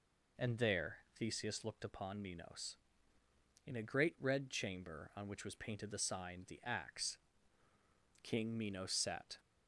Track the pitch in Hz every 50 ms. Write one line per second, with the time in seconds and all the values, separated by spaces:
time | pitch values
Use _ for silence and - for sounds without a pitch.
0 | _ _ _ _ _ _ _ - 127 123 117 110 123 110 98 87 76 80 - -
1 | - _ _ - 117 110 - - - 107 101 - - 110 - _ - 107 - -
2 | 101 95 101 104 101 95 90 85 82 - - - - - - - _ _ _ _
3 | _ _ _ - _ _ _ _ _ _ _ - _ - 123 117 110 113 - 135
4 | 151 170 - - 135 131 135 143 139 127 - - - 101 95 92 90 90 80 73
5 | 90 - - 101 104 101 101 - - 104 - - - 120 107 101 110 101 104 98
6 | - - 107 92 92 90 90 90 95 - - - - 123 117 95 71 - _ -
7 | - - - - _ _ _ _ _ _ _ _ - - _ _ _ _ _ _
8 | _ _ _ - - - - 117 110 113 113 113 110 104 98 92 95 - - -
9 | - 98 90 - - - - - _ _ _ _ _